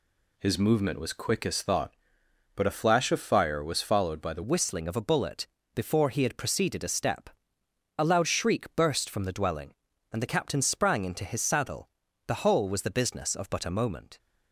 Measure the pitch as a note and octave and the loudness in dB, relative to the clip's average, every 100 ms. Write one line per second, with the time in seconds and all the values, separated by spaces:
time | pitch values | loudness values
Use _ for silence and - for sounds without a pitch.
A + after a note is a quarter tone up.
0 | _ _ _ _ G2+ F#2 G2+ A2+ G2 D2 | _ _ _ _ -2 2 4 4 2 -2
1 | E2 - - A2+ F#2+ - - F2+ - _ | -8 -6 -2 -2 -2 -4 0 0 0 _
2 | _ _ _ _ _ - G2 - A2+ A#2 | _ _ _ _ _ -2 -2 2 4 4
3 | - E3+ - G#2+ D#2+ D2 D2 F2 - G#2 | 4 -2 2 2 4 -2 -2 -4 2 2
4 | F2 D#2 E2+ D#2+ G#2 F3 - F2+ E2 A2+ | 2 -4 -6 -6 -2 -2 0 -2 -4 -4
5 | G#2+ D#3 F2 - - _ _ - - D#3 | 0 0 0 -6 -12 _ _ -6 0 2
6 | C#3+ C#3+ B2 - A2 - F#3 F#2 F2 - | 2 2 0 -2 -4 0 0 -2 -4 -2
7 | B2 D#2+ - _ _ _ _ _ _ - | -2 -2 -8 _ _ _ _ _ _ -2
8 | D#3 F3 D#3+ - A#3 E3+ - - E3 - | 4 4 4 2 2 0 -2 2 2 2
9 | - G#2 F#2+ F2+ F#2+ D2+ C#2+ _ _ _ | -4 -4 -4 0 0 0 -8 _ _ _
10 | _ A2+ A#2+ F3 - C#3+ - - G3+ C3+ | _ -4 0 -2 0 0 0 2 2 2
11 | F#2 F2 F#2+ A2+ - D3+ C3 C2+ - _ | -2 -4 -6 -4 0 0 -2 -8 -12 _
12 | _ _ - A#2 G#3 F3+ G2 G2 G2+ B2+ | _ _ -6 0 4 4 2 -2 0 0
13 | B2 - - - G2 F2 - F#2+ A#2+ C2+ | 0 -2 -6 -6 -4 -4 -2 -2 -2 -4
14 | - - _ _ _ | -12 -20 _ _ _